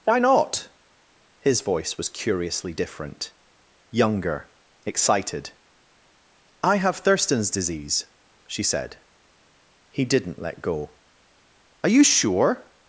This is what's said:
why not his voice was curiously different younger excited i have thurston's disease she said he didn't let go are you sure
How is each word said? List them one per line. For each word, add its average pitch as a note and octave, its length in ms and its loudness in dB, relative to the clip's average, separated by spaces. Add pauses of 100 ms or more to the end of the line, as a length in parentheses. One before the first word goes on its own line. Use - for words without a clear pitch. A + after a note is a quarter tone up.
why A3+ 140 2
not B3 520 2 (680)
his C3 220 2
voice E2 360 -4
was - 120 -6
curiously F2 640 -4
different - 640 -8 (560)
younger G2 600 0 (360)
excited G2 680 -2 (1120)
i G3 140 4
have F#3 200 0
thurston's C#3+ 520 2
disease E2 560 -4 (420)
she - 160 -6
said - 360 -4 (920)
he C3+ 160 -2
didn't A#2 340 0
let - 220 -10
go D2+ 340 -4 (880)
are E3 60 2
you C4+ 140 6
sure B2+ 680 2 (160)